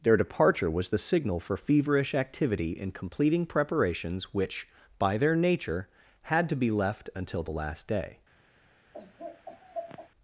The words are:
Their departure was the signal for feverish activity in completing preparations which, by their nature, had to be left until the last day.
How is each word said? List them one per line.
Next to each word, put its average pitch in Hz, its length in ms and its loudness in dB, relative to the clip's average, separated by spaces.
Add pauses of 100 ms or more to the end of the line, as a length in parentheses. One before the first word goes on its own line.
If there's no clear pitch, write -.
Their 113 140 8
departure 92 520 2
was 85 200 -2
the 107 80 0
signal 113 420 0
for 101 180 -4
feverish 143 580 2
activity 104 560 0
in 95 200 -6
completing 151 540 0
preparations 95 880 0
which, - 340 -2 (300)
by 101 200 2
their 147 180 2
nature, 165 540 0 (340)
had 160 260 0
to 151 60 0
be 123 160 2
left 104 440 -2
until 92 280 -4
the 78 80 -6
last 78 380 -6
day. 101 320 -4 (2000)